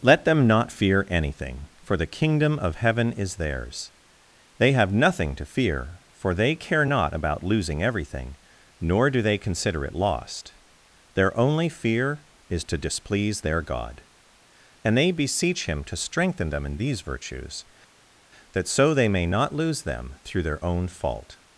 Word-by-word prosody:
Let - - +8
them 155 -6 +6
not 110 +1 +4
fear 100 -1 +3
anything, 75 -4 -3 0.2
for - - 0
the - - -2
kingdom 150 -1 +2
of 90 - -3
heaven 115 +1 +2
is 95 -4 -5
theirs: 70 -9 -6 0.7
they 125 +4 +6
have 105 -8 +4
nothing 100 - +3
to - - -10
fear, 90 - -2
for 95 - -2
they 115 - +2
care 155 -2 +2
not 140 -1 +1
about 75 0 -3
losing 90 -6 -1
everything, 65 0 -4 0.4
nor 95 +11 +3
do 130 -4 +1
they 105 -2 +2
consider 85 -6 -2
it 70 - -7
lost, - - -3 0.6
their 95 +2 +3
only 150 +8 +3
fear 140 -1 -1 0.2
is 85 -2 -3
to - - -5
displease 105 +1 -2
their 85 -5 -1
God; - - -8 0.8
and 110 +2 +4
they 165 +8 +5
beseech 170 +3 0
Him 75 -4 -4
to - - -9
strengthen 170 - -1
them 70 -1 -4
in 70 0 -7
these 125 -4 -2
virtues, - - -10 0.9
that - - -2
so 145 +4 +5
they 130 -6 +4
may 95 -4 +1
not 135 +12 +1
lose 160 0 -1
them 65 - -7
through 90 - -4
their 75 0 -4
own 90 +1 -2
fault. 90 0 -7
105 Hz, 165 wpm, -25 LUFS, 80-140 Hz, 0.9 s, Let